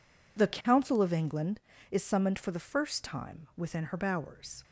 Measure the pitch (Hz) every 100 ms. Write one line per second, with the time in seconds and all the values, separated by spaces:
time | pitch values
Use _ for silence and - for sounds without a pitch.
0 | _ _ - - 202 - - 254 262 240
1 | 185 170 156 151 165 214 _ - - 196
2 | - 196 190 196 - 170 - 285 294 -
3 | - 135 120 160 156 - 170 165 160 170
4 | 196 180 131 - - - -